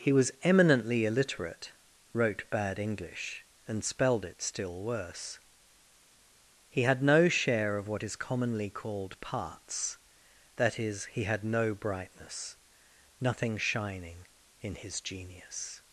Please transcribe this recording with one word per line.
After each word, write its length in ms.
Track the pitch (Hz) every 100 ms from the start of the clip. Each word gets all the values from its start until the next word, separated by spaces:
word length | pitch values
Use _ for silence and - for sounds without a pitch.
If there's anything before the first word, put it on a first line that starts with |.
He 120 | 143
was 180 | 139 127 -
eminently 640 | 175 185 175 131 110 120
illiterate; 680 | 107 117 135 - 85 - - - _ _ _
wrote 380 | 117 113 98 -
bad 300 | 110 101 95
English 680 | 107 101 85 - - - - _ -
and 180 | 110
spelled 400 | - - 131 117
it 160 | 90 -
still 400 | - - 92 87
worse. 580 | 107 117 87 - - - _ _ _ _ _ _ _ _ _ _ _ _ _
He 140 | 139
had 200 | 123 127
no 240 | 139 151 175
share 500 | - - 113 107 104
of 120 | 101
what 120 | 104
is 140 | 107
commonly 540 | - - 127 120 110 101
called 500 | - 113 104 95 -
PARTS: 760 | - 127 82 - - - - - _ _ - - _
that 240 | - 117 -
is, 280 | 110 104 -
he 180 | -
had 180 | 101 107
no 320 | 110 113 113
brightness, 800 | 101 107 95 90 - 87 - - - _ _ _ _ _ _
nothing 380 | 127 117 120 107
shining 680 | - 120 104 92 85 85 87 _ _ _
in 140 | 107
his 260 | 87 98 -
genius. 840 | - 95 92 92 - - - - -